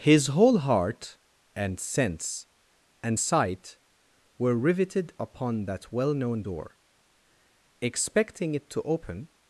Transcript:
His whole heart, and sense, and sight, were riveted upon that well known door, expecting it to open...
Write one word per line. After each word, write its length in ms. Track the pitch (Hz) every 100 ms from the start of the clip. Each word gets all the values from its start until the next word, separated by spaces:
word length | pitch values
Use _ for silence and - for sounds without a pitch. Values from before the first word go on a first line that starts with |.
His 320 | 147 151 143
whole 240 | 143 240 220
heart, 600 | 135 107 90 - - - _ _ _
and 240 | - 101 92
sense, 680 | - - 117 82 - - - _ _ _ _ _
and 160 | 117 110
sight, 580 | - 165 104 92 - - _ _ _ _ _ -
were 180 | 123 120
riveted 560 | 143 180 185 196 165 -
upon 460 | 110 - 123 113
that 280 | 98 95 -
well 220 | 117 139
known 300 | 143 123 113
door, 340 | 101 82 - _ _ _ _ _ _ _ _ _ _ _
expecting 720 | 123 - - 214 220 - 165
it 140 | 147 _
to 100 | -
open... 480 | - 160 - 87 143 _